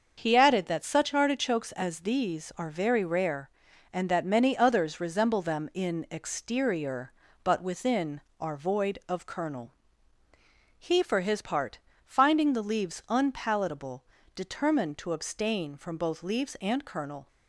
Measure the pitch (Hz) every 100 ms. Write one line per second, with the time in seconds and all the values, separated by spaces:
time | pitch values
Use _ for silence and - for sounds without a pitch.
0 | _ - 226 240 277 233 170 156 - 285
1 | 294 285 285 269 - 233 - - 185 165
2 | 180 262 214 160 - - 165 156 214 240
3 | 175 175 185 143 139 _ _ - _ 185
4 | 185 175 170 220 262 240 247 226 156 -
5 | 170 170 233 220 160 151 156 - 180 165
6 | - 160 - - - 247 269 170 143 127
7 | 127 _ _ _ - 175 180 175 254 233
8 | 160 147 _ _ 160 143 165 208 202 196
9 | - 180 - - 165 135 117 _ _ _
10 | _ _ _ _ _ _ _ _ - 359
11 | 349 202 180 214 - 156 131 - _ _
12 | _ - 277 311 294 240 202 220 180 -
13 | - 240 277 - 226 208 185 143 135 127
14 | _ _ _ - 185 - 294 302 165 147
15 | 180 156 - - 220 214 151 143 - 160
16 | 170 156 175 233 214 - 190 262 - 170
17 | 143 143 131 _